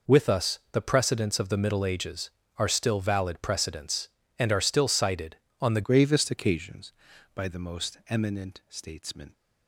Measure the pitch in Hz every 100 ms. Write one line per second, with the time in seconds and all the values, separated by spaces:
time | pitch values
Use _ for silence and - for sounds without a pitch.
0 | - 143 - 95 - - _ 117 - 135
1 | - 120 107 - 95 101 104 101 95 92
2 | - 78 - _ _ - 104 - 123 101
3 | 95 101 90 82 - 95 - 78 71 -
4 | - _ _ - 117 101 - 147 135 -
5 | 101 90 80 - _ _ 123 110 101 131
6 | 143 151 - - 113 82 - - - _
7 | - - _ - 95 87 87 87 - -
8 | - 113 107 101 95 - _ - - 78
9 | - - 71 _ _ _